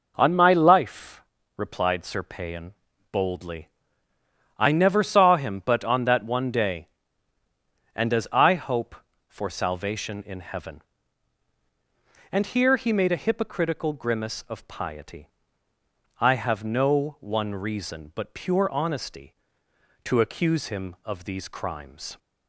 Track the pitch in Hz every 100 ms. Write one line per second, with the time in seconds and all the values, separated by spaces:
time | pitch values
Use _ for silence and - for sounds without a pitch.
0 | _ - 147 180 180 180 160 185 117 -
1 | - - _ _ _ - 101 - 90 90
2 | 90 104 90 - 85 85 85 - _ _
3 | _ 104 95 90 87 82 - _ _ _
4 | _ _ _ _ _ - 127 156 190 202
5 | - 208 185 175 131 98 - 117 110 127
6 | 123 123 110 123 127 117 101 87 80 _
7 | _ _ _ _ _ _ _ _ _ -
8 | 117 117 - 123 156 175 - 123 113 -
9 | _ _ _ - 98 - 92 90 101 107
10 | - 104 101 95 - 92 82 73 _ _
11 | _ _ _ _ _ _ _ _ _ _
12 | _ _ - 196 202 247 254 262 233 214
13 | 185 170 - - 220 - 165 160 160 147
14 | 117 113 110 - - 110 - - 85 76
15 | 73 78 76 _ _ _ _ _ _ _
16 | _ _ 120 131 120 107 110 120 139 147
17 | 147 139 104 107 107 101 104 107 92 80
18 | 76 107 104 - - 185 196 139 165 143
19 | - - 69 _ _ _ _ _ _ _
20 | - 123 110 - 170 160 - 101 95 85
21 | 113 92 90 95 - - 92 76 69 73
22 | - - _ _